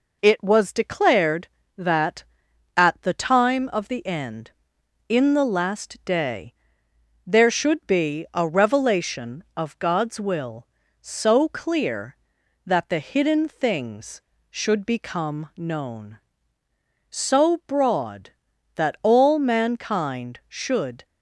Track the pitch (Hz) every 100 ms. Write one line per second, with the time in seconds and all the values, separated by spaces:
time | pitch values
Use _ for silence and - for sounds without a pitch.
0 | _ _ 208 214 196 220 196 - - -
1 | 403 233 160 160 - _ _ - 175 160
2 | 156 - _ _ _ _ _ - 175 -
3 | 185 170 - 254 247 262 262 214 202 254
4 | - 165 127 110 113 _ _ _ _ _
5 | _ 233 285 285 269 185 180 208 - -
6 | - 175 139 107 95 _ _ _ _ _
7 | _ _ - 214 233 - 294 320 - 185
8 | 156 147 - 175 165 175 214 277 262 190
9 | - - 117 131 _ - 156 _ 170 180
10 | 226 - 202 170 127 113 _ _ _ _
11 | - - 220 240 311 - - 339 175 110
12 | 110 - _ _ _ _ - 180 - 165
13 | - 277 294 311 311 _ 247 165 120 104
14 | - - _ _ _ - - 214 196 233
15 | - 180 151 147 156 - 165 156 131 113
16 | 104 110 _ _ _ _ _ _ _ _
17 | _ - - 269 320 339 - 285 262 175
18 | 113 101 95 _ _ _ _ - 151 -
19 | 214 240 277 311 269 226 226 240 - 202
20 | 143 127 123 120 _ - - 247 135 120
21 | _ _